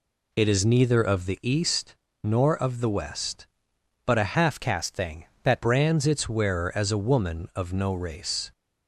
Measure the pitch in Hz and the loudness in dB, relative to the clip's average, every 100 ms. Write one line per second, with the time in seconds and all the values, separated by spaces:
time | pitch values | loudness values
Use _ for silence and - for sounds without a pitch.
0 | _ _ _ - 107 98 104 123 127 120 | _ _ _ 0 2 4 4 4 4 4
1 | 104 98 90 92 120 143 175 - - _ | 4 0 -2 -4 -2 -2 0 -4 -6 _
2 | _ _ 107 113 139 160 131 123 120 98 | _ _ -2 2 2 2 -2 -2 -2 -2
3 | 76 - - - - _ _ _ _ _ | -4 -8 -8 -10 -20 _ _ _ _ _
4 | - 113 101 160 165 - - 90 - - | 0 2 2 2 0 0 -4 -4 -4 -6
5 | 87 80 - _ 135 117 117 127 156 160 | -6 -8 -18 _ 0 2 2 2 2 2
6 | 139 147 - 110 101 90 87 101 104 107 | 2 0 -2 0 0 0 -2 -2 -2 0
7 | 104 135 90 82 - - 90 95 98 92 | 2 0 0 -6 -8 -8 -4 -2 -2 -2
8 | 87 78 - - - _ _ _ | -6 -8 -6 -6 -8 _ _ _